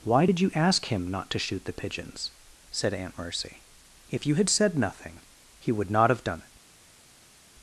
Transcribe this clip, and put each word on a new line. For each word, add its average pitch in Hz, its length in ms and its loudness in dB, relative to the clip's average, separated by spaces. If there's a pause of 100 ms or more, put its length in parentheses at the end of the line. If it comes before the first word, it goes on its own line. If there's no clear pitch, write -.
"Why 123 220 4
did 185 160 2
you 190 140 4
ask 175 320 2
him 90 220 -2
not 95 220 -6
to - 80 -4
shoot - 280 -4
the - 80 -8
pigeons?" - 580 -10 (400)
said 101 220 -2
Aunt 92 240 -8
Mercy. - 460 -10 (440)
"If - 180 -6
you 147 100 2
had 196 120 2
said 190 300 2
nothing, 90 420 -4 (380)
he - 140 -2
would 104 180 -2
not 110 180 6
have 123 160 2
done, 117 160 -4
it." - 100 -20 (1120)